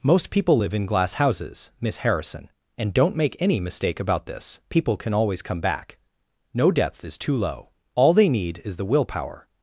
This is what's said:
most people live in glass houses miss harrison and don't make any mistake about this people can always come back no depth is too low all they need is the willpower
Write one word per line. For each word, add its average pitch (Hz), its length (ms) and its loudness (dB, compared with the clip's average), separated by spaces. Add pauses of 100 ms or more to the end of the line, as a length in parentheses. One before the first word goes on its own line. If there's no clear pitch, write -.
most 160 280 4
people 180 260 2
live 101 180 0
in 101 140 -2
glass 92 280 0
houses - 680 -2
miss 113 180 -2
harrison - 500 -2 (280)
and 107 160 -2
don't 139 240 4
make 156 240 0
any 170 180 2
mistake 90 400 -2
about 95 280 -2
this - 420 -6
people 135 280 0
can 110 160 -4
always 104 300 0
come 87 180 -6
back 87 360 -4 (580)
no 135 160 4
depth 120 320 -2
is - 160 -8
too 143 160 -2
low 78 360 -4 (260)
all 139 160 6
they 202 160 6
need 90 340 0
is 92 140 -6
the 98 80 -4
willpower 98 640 -4 (140)